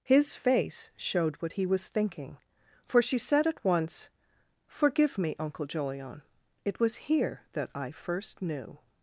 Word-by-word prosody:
His 285 Hz, +3 st, +6 dB
face 360 Hz, -, +1 dB
showed 165 Hz, -5 st, 0 dB
what 165 Hz, -1 st, -5 dB
he 190 Hz, +1 st, -1 dB
was 190 Hz, 0 st, +1 dB
thinking, 210 Hz, -3 st, -3 dB, 0.5 s
for 245 Hz, -, +6 dB
she 250 Hz, +2 st, +1 dB
said 290 Hz, +5 st, +3 dB
at 320 Hz, -8 st, -1 dB
once: 170 Hz, -3 st, +1 dB, 0.6 s
"Forgive 295 Hz, -3 st, +3 dB
me, 165 Hz, -5 st, 0 dB
Uncle 150 Hz, -1 st, -4 dB
Jolyon; 140 Hz, -2 st, -5 dB, 0.4 s
it 200 Hz, -, -3 dB
was 230 Hz, +3 st, 0 dB
here 310 Hz, 0 st, +2 dB
that -, -, -3 dB
I -, -, -5 dB
first 185 Hz, +5 st, -6 dB
knew." 150 Hz, -, -5 dB
190 Hz, 155 wpm, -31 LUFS, 160-260 Hz, 0.6 s, His